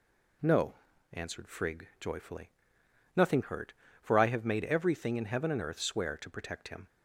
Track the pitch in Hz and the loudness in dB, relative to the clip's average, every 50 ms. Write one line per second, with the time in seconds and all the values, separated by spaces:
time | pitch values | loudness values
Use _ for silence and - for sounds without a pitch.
0 | _ _ _ _ _ _ _ _ - 156 165 113 76 73 - - _ _ _ _ | _ _ _ _ _ _ _ _ 4 4 6 6 4 0 -6 -20 _ _ _ _
1 | _ _ - 85 82 80 - - 87 - - - 95 82 80 82 82 - _ _ | _ _ -8 -8 -8 -6 -8 -12 -12 -14 -6 -4 -2 -2 -2 -6 -14 -20 _ _
2 | - 90 80 85 - - 87 82 82 _ _ _ _ _ _ _ _ _ _ _ | -6 -6 -6 -6 -8 -10 -12 -12 -12 _ _ _ _ _ _ _ _ _ _ _
3 | _ _ _ 180 185 - - 131 - - - 76 76 - - _ _ - - - | _ _ _ 2 4 4 4 0 0 -2 -8 -8 -8 -12 -14 _ _ -20 -20 -20
4 | _ - 113 107 110 113 127 117 113 117 107 107 - - 147 165 170 180 151 - | _ 4 6 6 6 6 4 0 0 0 0 0 0 0 0 2 2 0 0 0
5 | - 120 120 120 113 101 120 127 151 160 147 120 85 76 82 - - - - 113 | -2 -4 -2 -2 -2 -2 -2 -2 0 0 -2 -2 -2 -4 -4 -4 -6 -2 -2 0
6 | 90 80 73 - - - - - - - 87 - _ - - - 98 _ _ _ | -2 -2 -4 -6 -10 -10 -10 -10 -8 -8 -10 -10 _ -14 -12 -12 -14 _ _ _